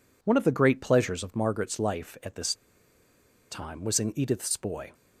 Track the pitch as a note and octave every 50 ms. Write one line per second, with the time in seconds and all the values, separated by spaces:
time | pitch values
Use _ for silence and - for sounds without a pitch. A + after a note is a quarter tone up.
0 | _ _ _ _ _ G3+ A#3 C4+ - E3 B2+ B2+ C3+ C3 B2+ - - - C3 B2+
1 | A#2+ - F#2 F2 G2+ F#2 - A2+ A2 A2 G#2 A2 G2 - - - A2 G#2+ F#2+ E2+
2 | E2+ - - - - F#2+ - - E2+ - - _ _ _ _ _ _ _ _ _
3 | _ _ _ _ _ _ _ _ _ _ - - D#2+ D#2+ E2 D#2+ F2+ A2 G#2+ -
4 | G#2+ A2 - - C3+ C3 B2 - - - - - - G2+ E2+ C#2+ C2 - - _
5 | _ _ _ _